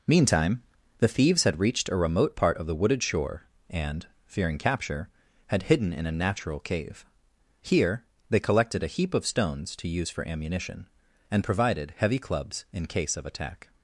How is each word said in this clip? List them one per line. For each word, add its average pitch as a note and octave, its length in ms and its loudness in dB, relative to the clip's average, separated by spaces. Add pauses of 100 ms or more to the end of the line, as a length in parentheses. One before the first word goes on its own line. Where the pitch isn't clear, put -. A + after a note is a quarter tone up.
Meantime, A2+ 560 4 (360)
the A#2 80 6
thieves E3 360 4
had D#2 160 2
reached G#2+ 300 0
a F#2+ 60 -2
remote F2 400 2
part E2+ 220 2
of E2 80 -6
the D#2+ 100 -2
wooded A2 260 2
shore - 420 -4 (260)
and D#2 360 -6 (200)
fearing E2 320 -2
capture F#2+ 500 -2 (400)
had F#2+ 160 0
hidden A#2 280 4
in D#2+ 140 -4
a D#2+ 60 -2
natural E2+ 480 -2
cave. - 460 -6 (560)
Here, A#2 420 2 (260)
they G#2+ 100 4
collected G#2 440 2
a E2 40 -4
heap F3+ 260 -2
of A#2+ 120 0
stones E2 500 -2
to - 120 -8
use E2+ 220 -2
for - 180 -6
ammunition E2 600 -6 (440)
and G#2 120 2
provided F#2+ 520 0
heavy A2+ 220 0
clubs E2+ 540 -6
in E2+ 140 -6
case D#2+ 300 -2
of D2 100 -10
attack. - 440 -10 (140)